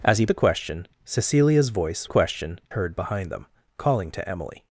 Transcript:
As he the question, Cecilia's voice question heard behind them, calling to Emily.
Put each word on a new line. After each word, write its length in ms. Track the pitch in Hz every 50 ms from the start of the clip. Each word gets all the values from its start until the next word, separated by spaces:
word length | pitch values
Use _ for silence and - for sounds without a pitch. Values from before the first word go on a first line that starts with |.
| -
As 140 | 107 110
he 80 | 104 110
the 80 | - 101
question, 520 | - - 95 82 - - - 78 82 92 _ _ _ _
Cecilia's 640 | - - 123 107 - - 147 147 151 151 147 139 123
voice 420 | 110 98 82 80 82 - -
question 520 | - - 117 85 - - - - 78 85 - _ _
heard 260 | - 113 95 85 82
behind 360 | - 87 87 104 101 95 85
them, 180 | - 50 - _ _ _ _ _ _
calling 340 | - - 147 135 110 90 80
to 160 | - 82 - -
Emily. 340 | 92 87 76 - - - _ _ _